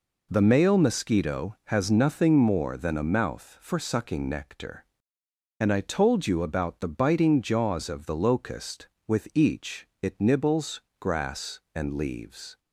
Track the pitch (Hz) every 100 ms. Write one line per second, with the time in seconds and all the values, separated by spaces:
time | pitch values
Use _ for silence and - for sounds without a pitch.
0 | _ _ _ 104 101 127 185 202 139 -
1 | - 104 76 69 87 - - 107 92 107
2 | 143 - 165 156 113 95 69 65 82 76
3 | 76 107 95 57 - - - 170 - 123
4 | - 78 67 76 - - - - _ _
5 | _ _ _ _ _ _ 214 98 - -
6 | 214 240 131 82 85 92 85 - 87 76
7 | 131 170 160 147 - 113 113 85 - 73
8 | 78 80 107 127 - 58 - - - _
9 | - 110 - 156 135 62 - - - _
10 | 95 _ 104 139 151 156 147 - _ _
11 | 95 80 67 69 - - _ 82 71 71
12 | 71 60 55 - - - _